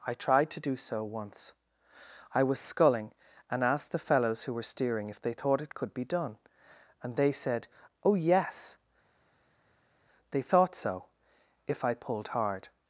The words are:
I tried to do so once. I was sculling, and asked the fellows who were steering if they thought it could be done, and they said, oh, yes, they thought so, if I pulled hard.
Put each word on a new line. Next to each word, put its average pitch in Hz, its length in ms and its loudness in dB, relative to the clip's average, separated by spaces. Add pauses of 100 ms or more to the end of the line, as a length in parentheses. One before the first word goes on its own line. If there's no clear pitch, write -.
I 123 100 -4
tried 143 360 4
to - 80 -8
do 143 160 -2
so 110 280 -6
once. 107 500 -8 (800)
I 131 100 4
was 131 160 0
sculling, 120 540 4 (380)
and 127 120 0
asked 131 280 0
the - 160 -6
fellows 120 380 2
who 127 80 -4
were 117 100 -4
steering 110 460 -2
if 104 120 -14
they 117 120 -4
thought 139 280 0
it 151 140 -12
could 113 200 -6
be 123 120 -6
done, 156 320 -4 (640)
and 123 160 -6
they 143 160 4
said, 120 340 -4 (360)
oh, 202 100 6
yes, 175 640 2 (1500)
they 139 100 0
thought 180 320 4
so, 92 320 -4 (640)
if - 160 -4
I 120 100 0
pulled 110 360 -6
hard. 101 400 -4 (200)